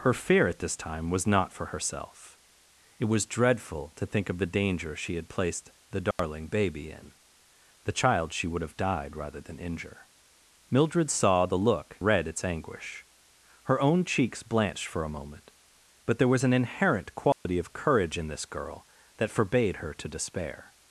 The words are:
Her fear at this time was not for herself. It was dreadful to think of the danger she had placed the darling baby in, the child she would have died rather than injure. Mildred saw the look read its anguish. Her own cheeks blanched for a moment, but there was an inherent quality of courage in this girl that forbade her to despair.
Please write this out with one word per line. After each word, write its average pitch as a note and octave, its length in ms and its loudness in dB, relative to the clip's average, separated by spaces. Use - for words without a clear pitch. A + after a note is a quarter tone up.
Her B2+ 120 4
fear F3+ 340 4
at E2+ 100 -2
this - 180 -4
time E2 360 -4
was F2+ 160 2
not G2 260 4
for E2+ 140 -8
herself. - 720 -8
It B2 80 -2
was G#2+ 220 2
dreadful G#2+ 720 0
to G2+ 100 -4
think G2+ 220 -2
of F2+ 100 -4
the F2+ 180 -2
danger E2+ 380 0
she - 180 -8
had E2 160 -6
placed - 420 -4
the G2 100 -4
darling D#2+ 460 -4
baby E2 420 -2
in, - 240 -18
the - 80 -2
child F2+ 420 2
she - 140 -4
would E2 160 -2
have D#2 120 -10
died D#2 400 -2
rather D2 240 -8
than D2+ 200 -14
injure. - 480 -10
Mildred D3+ 400 2
saw F#2 340 6
the F2+ 120 0
look G2+ 460 2
read F#2 240 4
its - 160 -6
anguish. - 640 -8
Her C3+ 180 2
own E3+ 220 4
cheeks - 400 0
blanched G#2 420 0
for E2+ 160 -4
a D2+ 140 -4
moment, D2 340 -12
but A#2 140 0
there B2+ 80 6
was B2+ 160 4
an B2+ 100 4
inherent B2+ 640 0
quality F2+ 420 0
of - 160 -4
courage F#2 460 2
in D#2+ 80 -6
this D2 180 -8
girl D2 400 -10
that A2 160 -2
forbade A2 460 2
her D#2 180 -8
to - 120 -10
despair. - 680 -8